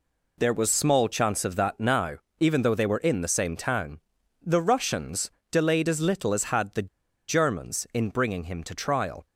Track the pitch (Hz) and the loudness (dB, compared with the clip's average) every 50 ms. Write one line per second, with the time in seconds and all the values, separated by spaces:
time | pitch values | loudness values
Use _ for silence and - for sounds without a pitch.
0 | _ _ _ _ _ _ _ _ 120 120 117 107 113 107 - - - 151 143 135 | _ _ _ _ _ _ _ _ 0 0 2 2 0 0 0 0 4 4 4 4
1 | 117 107 - - 117 107 101 - - 101 87 101 98 98 - - 110 120 131 120 | 4 2 2 0 0 0 0 0 -2 -2 0 2 0 0 0 -2 0 2 2 2
2 | 92 80 73 - _ _ _ _ 160 160 156 139 113 120 110 101 110 101 104 117 | 0 -2 -6 -12 _ _ _ _ 2 2 4 4 2 2 2 4 2 2 2 2
3 | - 170 139 92 85 85 - - 98 85 82 - - - 127 113 85 71 76 - | 2 0 0 0 -2 -2 0 0 0 -2 -4 -4 -4 -4 -2 -2 -4 -6 -12 -16
4 | _ _ _ _ _ _ _ _ _ 175 160 175 165 190 247 262 - - 240 92 | _ _ _ _ _ _ _ _ _ 0 0 2 4 2 2 2 0 -2 -4 -4
5 | 73 65 82 - - - _ _ _ _ - 165 160 160 160 160 160 165 160 151 | -4 -6 -6 -6 -6 -6 _ _ _ _ 0 2 2 4 2 2 2 0 0 0
6 | 160 175 196 - - 110 104 104 - - - 113 104 101 _ 113 101 92 _ _ | 0 -2 -2 0 0 0 0 0 -2 0 0 -2 -2 -2 _ -6 -6 -6 _ _
7 | _ _ _ _ _ - - 165 160 147 107 78 65 58 - - - - - 120 | _ _ _ _ _ -2 2 2 2 2 0 -4 -6 -8 -8 -8 -8 -4 -4 -2
8 | 113 104 - 123 127 113 98 90 80 82 95 85 80 - 85 - - - 143 131 | -2 -2 0 -2 -2 0 -2 -6 -6 -6 -8 -8 -8 -10 -12 -8 -4 -2 0 0
9 | 107 85 55 - - _ _ | -2 -4 -6 -12 -18 _ _